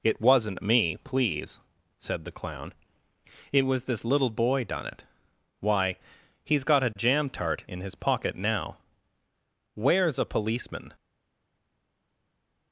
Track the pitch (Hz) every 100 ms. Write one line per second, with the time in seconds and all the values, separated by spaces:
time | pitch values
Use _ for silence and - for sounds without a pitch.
0 | 113 - 113 131 110 95 98 120 87 80
1 | - 131 117 76 - - _ _ _ _
2 | - 87 80 - 87 71 76 - _ _
3 | _ _ _ - - 143 135 127 - 117
4 | 117 139 127 110 117 135 107 71 53 -
5 | - _ _ _ _ _ 104 101 95 92
6 | - - _ _ - 147 131 143 127 104
7 | 117 143 143 - 85 78 - 90 95 -
8 | - 127 92 - 104 104 78 - _ _
9 | _ _ _ _ _ _ _ - 120 185
10 | 180 139 127 113 107 117 - - - -
11 | _ _ _ _ _ _ _ _ _ _
12 | _ _ _ _ _ _ _